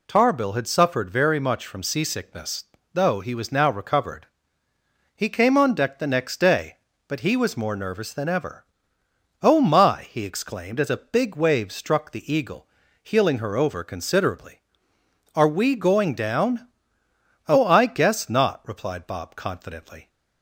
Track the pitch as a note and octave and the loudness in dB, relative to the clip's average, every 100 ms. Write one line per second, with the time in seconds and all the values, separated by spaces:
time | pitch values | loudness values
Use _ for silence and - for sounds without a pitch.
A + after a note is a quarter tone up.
0 | - G3 A#3+ D3 G2+ A2+ A2+ - F3 C3 | 0 2 2 2 -4 -4 -2 2 2 0
1 | F#2+ A2 D3+ D#3 C3+ A2+ - G2 - D3+ | -4 0 0 0 -2 -4 -6 -10 -6 -4
2 | D#3 - - E2 - - - _ _ F3 | -4 -8 -10 -14 -10 -12 -14 _ _ 0
3 | F#3 G2+ G2 A#2+ A2 C3+ D3 G2+ - D3 | 0 0 -6 -8 -4 0 0 0 -2 -2
4 | F#2 D2+ _ _ _ _ _ _ _ _ | -2 -14 _ _ _ _ _ _ _ _
5 | _ _ G#3+ - A#3+ C#4 C#4 F3+ C3+ - | _ _ -6 2 4 4 4 2 -2 -2
6 | D3 B2+ B2+ - F3+ C3 D#2+ _ _ _ | -2 -2 -4 0 2 2 -2 _ _ _
7 | _ C#3 E3+ B3+ A#3+ - G#2+ G2+ F#2+ F#2 | _ -4 -2 0 -2 -2 -4 -4 -6 -8
8 | A2 - D3 F3+ E2+ - _ _ _ _ | -10 -6 -4 -4 -6 -14 _ _ _ _
9 | _ _ _ _ G#3+ D#4 A3 E3 F#3+ F#2+ | _ _ _ _ 4 6 6 6 6 4
10 | - A#2+ G2+ - - G2+ F2 A#2+ C#3+ B2 | -8 -10 -8 -10 -10 -10 -8 -4 -2 -4
11 | _ A#3 B3+ D3+ D#3+ C3+ G2+ - - D3+ | _ -2 -2 0 2 2 0 -10 -2 -2
12 | - A2 - D#3 G#2+ F2+ _ _ _ _ | -2 -14 -4 -4 -4 -14 _ _ _ _
13 | - G#3+ F#3+ C3 A2 G#2 D3+ F2+ - F#2 | -2 2 2 0 -2 0 -2 -2 -10 -10
14 | - F#3 E3 E2+ - - _ _ _ _ | -2 0 0 -4 -16 -20 _ _ _ _
15 | _ _ _ D#3 D#3 D#3 B3+ B3 F3+ G3+ | _ _ _ 2 2 4 0 2 2 2
16 | F#3+ A2+ G#2+ B2 G#3+ A#3+ - _ _ _ | 0 -2 -2 0 -2 -4 -8 _ _ _
17 | _ _ _ _ - C4+ G#3+ F3 B3 - | _ _ _ _ 2 2 6 4 4 2
18 | E3+ A3+ - A#2+ B2+ - - - G2 F2+ | 0 0 -2 0 0 -2 -14 -10 -8 -10
19 | - F#2 D#2+ - G#2 F2+ - E2 - D#2+ | -8 -10 -10 -10 -8 -8 -12 -16 -16 -20
20 | _ _ _ _ | _ _ _ _